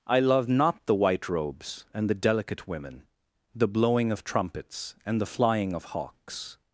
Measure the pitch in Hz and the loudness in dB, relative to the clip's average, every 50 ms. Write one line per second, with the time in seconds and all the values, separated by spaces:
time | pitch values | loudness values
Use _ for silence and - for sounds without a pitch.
0 | _ - 123 131 131 131 131 135 123 117 131 131 147 165 170 - _ - 107 98 | _ 2 2 2 4 4 4 4 4 2 2 4 4 2 0 -2 _ 0 2 4
1 | 101 95 92 90 - - 90 82 76 73 69 76 - - - - - _ - 107 | 4 4 2 0 -2 -4 -2 -2 -2 -4 -6 -10 -14 -14 -14 -14 -18 _ -6 -4
2 | 107 101 107 95 92 110 110 110 104 - 104 - - - 87 76 71 67 64 64 | 0 0 0 2 2 2 2 2 -2 -4 -8 -10 -6 -8 -8 -8 -8 -12 -14 -16
3 | - _ _ _ _ _ _ _ _ _ _ 113 117 101 101 110 113 117 120 120 | -20 _ _ _ _ _ _ _ _ _ _ 0 0 2 4 2 4 4 4 2
4 | 117 113 107 98 - - - 113 95 87 - 78 - _ - - - - - _ | 2 0 -2 -4 -6 -2 0 0 0 0 -6 -10 -12 _ -14 -14 -14 -14 -16 _
5 | _ 101 113 110 104 - - - 123 113 113 107 101 95 87 82 - - - 87 | _ -4 -2 -2 -2 -2 0 2 2 2 2 0 0 -2 -4 -6 -8 -6 -8 -8
6 | 69 - _ _ _ - - - - - - _ _ _ | -8 -8 _ _ _ -16 -14 -12 -12 -14 -16 _ _ _